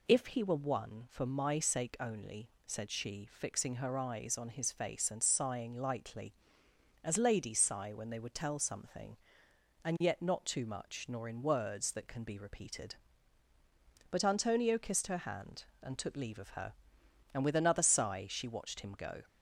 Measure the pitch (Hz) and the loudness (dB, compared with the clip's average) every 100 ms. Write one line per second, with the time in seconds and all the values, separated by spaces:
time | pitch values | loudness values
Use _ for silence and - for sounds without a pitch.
0 | - 247 - 262 196 151 143 120 110 107 | 8 6 6 -2 2 2 2 0 0 -10
1 | 120 - 127 139 143 151 - 131 123 - | -12 -4 -2 2 2 2 2 0 -2 -4
2 | 120 110 101 107 113 _ - - 107 - | -6 -6 -8 -10 -12 _ -8 -6 -4 -4
3 | 107 101 101 - - - 135 123 131 135 | -4 -6 -10 -6 -4 -2 -2 -2 -2 -2
4 | 131 113 - - 117 113 - - 101 - | -2 -4 -4 -4 -4 -4 -4 -2 -6 0
5 | - 110 - - 135 123 117 120 131 127 | -2 2 2 4 2 -2 -4 -2 -2 -2
6 | - 110 104 _ _ - _ _ _ _ | -4 -10 -10 _ _ -20 _ _ _ _
7 | 160 180 240 208 117 110 - 101 101 107 | -2 4 6 4 2 2 2 2 -4 -6
8 | 113 117 120 - 147 147 - - - - | -6 -4 -6 -4 -2 0 -2 -2 -10 -12
9 | 104 107 - - - _ _ _ 165 165 | -12 -14 -20 -20 -20 _ _ _ -2 4
10 | 170 - 175 180 - 143 113 98 - - | 4 4 0 0 0 -2 -2 -6 -8 -10
11 | - 120 113 117 143 135 104 101 - - | -6 -6 -4 -2 2 2 2 -2 -2 -4
12 | - 120 113 101 101 - 95 - - - | -6 -6 -6 -6 -8 -10 -10 -8 -10 -12
13 | _ _ _ _ _ _ _ _ - - | _ _ _ _ _ _ _ _ -20 -20
14 | - 185 202 208 240 233 233 226 - 196 | -2 2 4 4 4 4 4 2 2 -2
15 | - 180 113 98 101 - - - - 131 | 0 -4 -4 -6 -8 -14 -16 -14 -8 -4
16 | 165 143 117 107 98 - 101 - - - | -4 -4 -6 -6 -10 -8 -8 -10 -20 -20
17 | - _ - 135 143 156 165 165 165 - | -20 _ -4 2 4 6 6 6 6 6
18 | 110 95 98 - 123 113 - - 101 98 | 4 -2 -4 -6 -4 -6 -6 -8 -8 -8
19 | 82 - - _ | -8 -8 -14 _